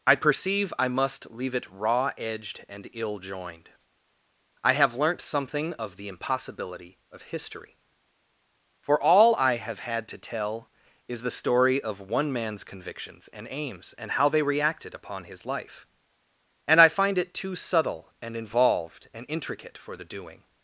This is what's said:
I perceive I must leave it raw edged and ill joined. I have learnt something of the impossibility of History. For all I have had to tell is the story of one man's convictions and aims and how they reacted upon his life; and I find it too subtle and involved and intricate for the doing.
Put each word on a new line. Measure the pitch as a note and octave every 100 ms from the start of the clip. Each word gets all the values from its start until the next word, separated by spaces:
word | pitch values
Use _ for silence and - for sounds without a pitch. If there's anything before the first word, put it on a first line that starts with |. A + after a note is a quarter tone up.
| -
I |
perceive | C#3+ D#3 C#3 F#3+ G3 G3 -
I | B2+
must | B2+ C3+ - -
leave | A2 C3
it | B2 -
raw | F#2+ A2 B2 C3+ -
edged | A2+ A2 G#2+ - -
and | G2+ F#2+
ill | A2+ A2 G#2
joined. | F#2 F#2+ F2+ E2+ - _ _ _ _ _ _ _ _ _
I | B2+
have | C3 C#3 A#2+
learnt | D#3 F3
something | - D3 C3+ D3 D#3+
of | F3 G#2+
the | F#2+ G2+
impossibility | F#2 - C3 - G#2 F#2+ F2+ F2 _ _
of | -
History. | - E3 - - - _ _ _ _ _ _ _ _ _ _ _
For | - D3
all | D3+ F#3 A#3
I | - C3 A#2+
have | G#2+ G#2
had | - A#2 A2
to | -
tell | - A2+ G#2 A2+ A2+ _ _ _ -
is | A#2+
the | A#2+
story | - C3+ B2 B2+ C3
of | A2 G2+ F#2+
one | A#2+ D3+
man's | B2+ A2+ G#2
convictions | - F#2+ F2 - - F2 -
and | G#2+ A2+
aims | C3+ D3 F2+ - -
and | G#2+
how | - C#3+
they | D#3
reacted | C#3+ C#3+ D3+ - F#2
upon | - - G2 F2+
his | F#2 B2
life; | C3 - - - _ _ _ _ _ _ _ -
and | D#3+
I | E3
find | - G3 F#3
it | -
too | - F#3+
subtle | F#3 - E3+ C3+ E2 - _
and | A#2 A#2
involved | A2 A#2+ B2 F#2+ E2+ - -
and | A#2+ B2
intricate | D#3 - G#2+ F2+ -
for | -
the | F#2
doing. | F2 G2+ F2 F#2+ _ _